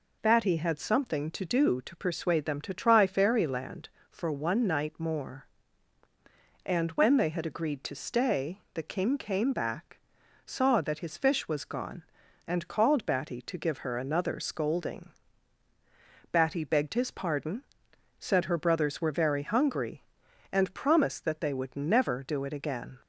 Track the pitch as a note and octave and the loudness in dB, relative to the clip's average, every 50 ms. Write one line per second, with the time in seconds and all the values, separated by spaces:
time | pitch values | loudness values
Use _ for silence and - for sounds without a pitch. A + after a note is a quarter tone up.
0 | _ _ _ _ - G#3+ A3+ A#3 A3+ G3+ E3+ D#3+ D#3 E3+ D#3 - - - G#3+ C4+ | _ _ _ _ 2 4 4 4 4 2 0 2 2 -2 -2 -2 0 0 2 2
1 | C4 _ D#3+ C#3+ D3 D#3+ - - F#3+ D#3+ - B3+ D4 A#3+ B2+ B2+ - - - _ | 2 _ -4 -4 -4 -4 -4 -6 -4 0 2 2 4 4 2 0 -4 -10 -16 _
2 | - F3+ E3 - - F3+ E3+ D#3+ D3 - C#3+ C#3+ - - F3+ - - A#3 A3+ A3 | -4 -4 -4 -2 0 0 0 2 0 -2 -4 -4 -4 -8 -8 0 4 6 6 6
3 | G3 F#3 - G3 G3 G#3+ B3 A#3+ F3 C3+ C3 B2 C3 - - - D3+ - _ _ | 6 4 4 2 2 4 4 2 2 0 0 -4 -4 -6 -10 -12 -14 -18 _ _
4 | _ _ _ - - E3 D3+ C#3 D3 E3 F#3+ A#3 B3 F#3+ D#3+ D3 D3+ D3+ _ - | _ _ _ -6 -4 -4 -2 -2 0 0 2 2 2 2 2 0 0 -2 _ -4
5 | D#3+ E3 D#3+ D3+ C3+ C3+ B2+ C#3 - _ _ _ _ _ _ _ _ _ _ _ | -2 -2 -2 -2 -4 -6 -10 -14 -16 _ _ _ _ _ _ _ _ _ _ _
6 | _ _ _ _ _ - _ _ _ _ _ _ _ - F3+ E3+ E3 E3 D#3+ - | _ _ _ _ _ -20 _ _ _ _ _ _ _ -2 0 0 0 0 2 2
7 | G#3 A#3 C#4+ C4+ F#3 D#3 D3+ E3 D#3 D#3+ - - E3 D#3 D3 C#3 - - D3 - | 4 6 6 4 4 2 0 -2 -4 -4 -4 -2 -2 -2 -2 -4 -6 -10 -10 -10
8 | - - - A#3 C4 C4+ F#3+ C3+ C3+ D3+ F#3+ - _ _ _ E3 D#3 - - G3 | -10 -2 0 0 2 2 0 0 -2 -4 -8 -10 _ _ _ -8 -8 -4 -4 -2
9 | F#3 A3+ C#4 C4+ - - G3 F#3+ A3+ C#4 B3+ E3 A#2+ A2+ A2+ D#3 - _ - _ | 0 0 0 -2 -2 -2 -2 0 0 0 0 0 -2 -2 -4 -6 -10 _ -20 _
10 | _ _ _ _ _ _ _ _ _ - - - C4 C4+ B3+ F#3+ D3 D#3 D3+ - | _ _ _ _ _ _ _ _ _ -16 -4 0 2 4 4 2 2 0 -4 -4
11 | - D#3+ - - - C4+ C4+ - - - D#3 C#3+ - _ - C3 - - - E3 | -4 -8 -6 0 2 2 2 2 -2 -4 -4 -4 -4 _ -6 -6 -6 -6 -8 -12
12 | - _ _ _ - _ _ _ _ - F3+ F3 - _ - - G#3+ C4+ D4+ B3 | -16 _ _ _ -20 _ _ _ _ -4 -4 -4 -4 _ 2 4 4 4 4 2
13 | - - C#3 C3 C3+ - C3 B2 - - - D#3+ - E3 D3 - - C3+ A#2+ B2 | 2 0 -2 -2 -2 -6 -10 -10 -8 -10 -10 -2 -2 -2 -2 -2 -4 -4 -4 -4
14 | C3 C3+ D3+ E3+ F3+ D#3+ - - - - - - D3+ D3+ D#3+ F3 - C3 - - | -2 0 -2 0 0 -2 -6 -4 -8 -8 -4 -2 -2 0 0 -2 -2 -6 -8 -8
15 | - - - _ _ _ _ _ _ _ _ _ _ _ _ _ _ _ _ _ | -14 -18 -20 _ _ _ _ _ _ _ _ _ _ _ _ _ _ _ _ _
16 | - - - - - _ - E3+ D#3+ D#3+ - F3 D#3 - D#3+ D3 D3+ D3 - A#3 | -20 -20 -20 -20 -14 _ 2 2 2 2 0 -4 -2 2 2 2 2 2 -2 -2
17 | B3+ - - - - F3 D#3 C#3+ - D3+ F#3+ B3+ _ _ _ _ _ _ _ _ | -2 -2 -6 -6 -4 -2 -2 -2 -2 -4 -6 -6 _ _ _ _ _ _ _ _
18 | _ _ _ _ - - G3+ F3+ E3+ D3+ F3 D#3+ - F3 E3 D#3 D#3 C#3+ - - | _ _ _ _ -2 0 2 2 2 2 -2 0 2 2 2 2 2 -2 0 -2
19 | E3 D#3+ C#3+ - E3 D3+ C#3+ C#3+ C#3+ - G#3 B3 D4+ C#4+ - C#3+ A#2+ A2+ - - | -2 -2 0 2 2 2 2 0 -2 0 2 2 2 2 0 0 -4 -4 -6 -12
20 | _ _ _ _ _ _ _ _ _ _ - G3 F#3+ F#3 - - - C#4 D#4+ D#4+ | _ _ _ _ _ _ _ _ _ _ 0 0 0 0 -2 -4 2 4 4 4
21 | A#3+ C3 - - _ D#3+ D#3 - - D3 C#3 B2+ C3 C3 - D3 C#3+ D#3 G3+ B3 | 4 2 -2 -4 _ -4 -4 -2 -2 -2 -2 -2 -4 -4 -4 -4 0 2 2 2
22 | B3+ D#3 B2 C3 C3+ - D#3 C#3 C#3 C#3 D3+ C#3+ - D#3 C3+ A#2+ A#2 A#2+ B2+ B2 | 2 0 -4 -4 -4 -4 -4 -4 -2 -4 -6 -6 -4 -4 -4 -4 -6 -10 -14 -18
23 | _ | _